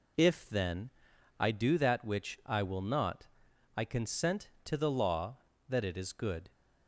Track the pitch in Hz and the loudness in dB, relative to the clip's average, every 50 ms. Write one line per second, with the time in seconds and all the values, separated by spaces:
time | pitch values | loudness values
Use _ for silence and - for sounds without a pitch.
0 | _ _ _ - 160 175 165 - - - 107 101 92 87 87 90 107 127 _ - | _ _ _ 6 6 6 6 2 -8 -4 0 0 0 0 -2 -4 -6 -10 _ -20
1 | - - - _ _ _ _ - - 110 110 98 110 131 170 165 143 123 120 120 | -20 -20 -20 _ _ _ _ 0 0 0 2 2 2 2 2 4 4 2 2 0
2 | - 110 104 101 - - - - _ - 110 104 101 92 95 95 95 104 135 151 | 0 -2 -2 -2 -2 -6 -14 -14 _ -2 0 0 0 0 -2 -4 -2 -2 0 0
3 | 117 90 - - - - _ _ - - _ _ _ _ _ 110 117 - - 120 | 0 -2 -4 -6 -16 -20 _ _ -20 -20 _ _ _ _ _ -6 -6 -2 -2 -4
4 | 113 110 - - - 165 190 208 - - _ _ _ - 160 143 151 151 139 127 | -4 -2 -4 -2 0 0 0 -2 -6 -12 _ _ _ -6 -4 -2 0 0 2 2
5 | 107 90 85 80 87 104 131 - _ _ _ _ _ - 131 123 107 95 82 95 | 2 2 2 0 -2 -6 -10 -16 _ _ _ _ _ -2 -2 -2 -2 -2 -4 -4
6 | 92 - - - - 107 87 82 87 - _ _ _ _ _ _ _ | -8 -8 -6 -4 -4 -4 -4 -4 -8 -14 _ _ _ _ _ _ _